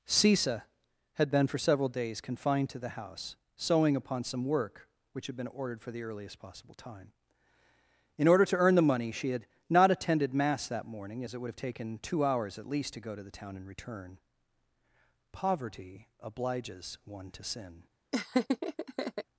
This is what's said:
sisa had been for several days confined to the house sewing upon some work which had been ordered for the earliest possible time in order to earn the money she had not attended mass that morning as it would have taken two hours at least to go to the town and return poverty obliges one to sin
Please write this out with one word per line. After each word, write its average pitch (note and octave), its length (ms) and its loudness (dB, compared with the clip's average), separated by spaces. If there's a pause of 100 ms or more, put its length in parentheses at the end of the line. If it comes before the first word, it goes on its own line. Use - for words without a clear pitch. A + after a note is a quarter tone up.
sisa D3 600 4 (480)
had D3 180 2
been C#3 160 6
for C#3 100 -2
several C#3 320 4
days A#2+ 320 -4
confined C#3 480 0
to B2+ 100 -10
the A#2+ 100 -6
house G2 460 -12 (200)
sewing D#3 400 4
upon B2+ 280 -4
some B2 220 -4
work C3 440 -4 (220)
which - 160 -10
had B2 100 -8
been B2 100 -6
ordered A#2+ 340 -8
for A#2+ 100 -10
the A#2 120 -8
earliest G#2 360 -10
possible - 340 -18
time G2+ 380 -16 (1040)
in D3+ 120 6
order F#3 180 10
to F#3+ 100 2
earn F#3 180 8
the F3 80 8
money A#2+ 300 2
she C3 180 -4
had B2 160 -4 (220)
not F3+ 220 8
attended D3+ 440 2
mass C#3+ 340 0
that A2+ 180 -6
morning A2 380 -10
as A#2 120 -8
it A#2+ 60 -8
would B2 100 -6
have A2+ 80 -8
taken A2+ 440 -8
two D#3 260 0
hours A#2+ 320 0
at G#2+ 100 -14
least C#3 260 -4
to - 60 -12
go G#2+ 160 -8
to G2+ 80 -10
the G2+ 80 -14
town G2+ 240 -10
and F#2+ 120 -10
return G2 520 -12 (1120)
poverty A2+ 760 -4 (120)
obliges A#2 840 -6
one F#2+ 280 -14
to - 120 -18
sin F#2 420 -12 (1500)